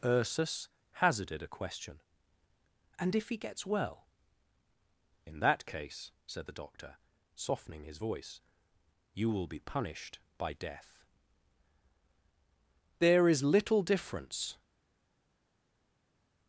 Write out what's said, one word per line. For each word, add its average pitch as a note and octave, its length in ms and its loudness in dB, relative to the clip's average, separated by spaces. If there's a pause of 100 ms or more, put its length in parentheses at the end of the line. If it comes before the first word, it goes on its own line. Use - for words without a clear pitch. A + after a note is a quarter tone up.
Ursus B2 640 2 (260)
hazarded G2 500 2
a D2 40 -8
question. - 540 -8 (960)
"And F3+ 180 0
if A3 140 -2
he A#3 80 -4
gets G#3+ 300 -10
well?" F#3 400 -2 (1160)
"In D#2 140 -14
that C3 280 2
case," - 440 -10 (140)
said D#2+ 220 -8
the D#2 120 -12
doctor, C#2+ 420 -14 (360)
softening - 480 -6
his D#2 160 -12
voice, F2+ 460 -6 (720)
"you A2 160 0
will F#2+ 160 0
be D2+ 260 -10
punished - 480 -6 (180)
by D#2+ 160 -2
death." - 520 -10 (1900)
"There E3+ 300 8
is C#3 160 6
little G3+ 380 6
difference - 760 -4 (1900)